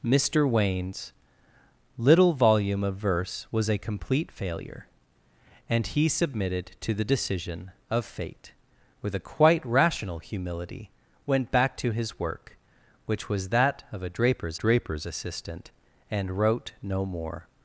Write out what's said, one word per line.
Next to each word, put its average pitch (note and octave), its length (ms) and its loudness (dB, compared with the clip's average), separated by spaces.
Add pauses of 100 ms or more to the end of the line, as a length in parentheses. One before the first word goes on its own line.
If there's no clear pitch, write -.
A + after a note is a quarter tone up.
Mister C#3 440 2
Wayne's F#2+ 640 0 (800)
little E3 380 6
volume G#2+ 500 4
of G2 120 -2
verse F#2+ 560 -2
was A2 180 0
a G#2+ 80 2
complete C3 540 -4
failure; F2 560 -8 (840)
and A#2 160 2
he D#3 240 2
submitted G2 640 -2 (100)
to A2 140 0
the G#2 100 -2
decision F#2 640 -2 (220)
of A#2 120 0
fate - 480 -12 (520)
with G2+ 100 -2
a G2 60 -4
quite D#3+ 440 4
rational A#2+ 540 0
humility, F2+ 720 -6 (380)
went C3+ 240 0
back B2+ 260 2
to A#2+ 160 -2
his A2+ 260 -4
work, - 400 -8 (500)
which G#2+ 200 -4
was F#2+ 220 -2
that B2 420 0
of G2 100 -8
a F2+ 80 -6
draper's A#2 480 -2
draper's G#2+ 500 0
assistant, - 680 -10 (400)
and F#2+ 260 -2
wrote A2 420 0
no G2 260 -2
more. E2 420 -6 (180)